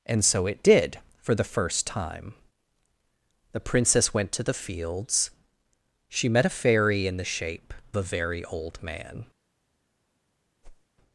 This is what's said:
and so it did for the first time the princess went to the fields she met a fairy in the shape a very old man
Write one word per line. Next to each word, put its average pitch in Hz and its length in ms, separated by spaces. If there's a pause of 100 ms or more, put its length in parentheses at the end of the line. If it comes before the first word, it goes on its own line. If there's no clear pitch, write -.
and 113 200
so 95 220
it - 160
did 180 360 (220)
for - 140
the 104 100
first - 400
time 85 480 (1160)
the 113 80
princess - 540
went 104 200
to 123 120
the 131 100
fields 87 800 (760)
she - 220
met 120 160
a - 40
fairy 104 560
in 92 120
the 90 60
shape - 500 (220)
a 101 60
very 85 420
old 82 380
man - 420 (1900)